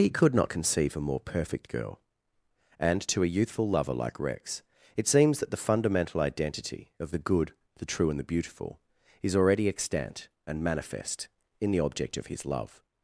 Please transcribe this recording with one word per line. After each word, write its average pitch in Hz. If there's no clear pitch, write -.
He 143
could 151
not 117
conceive 78
a -
more 71
perfect -
girl; 52
and 85
to 101
a 90
youthful 104
lover 73
like 60
Rex 67
it 110
seems 147
that -
the 107
fundamental 98
identity -
of 80
the 82
good, 80
the -
true 80
and 73
the 67
beautiful, -
is 95
already 98
extant -
and 78
manifest -
in 104
the 92
object -
of -
his -
love. 64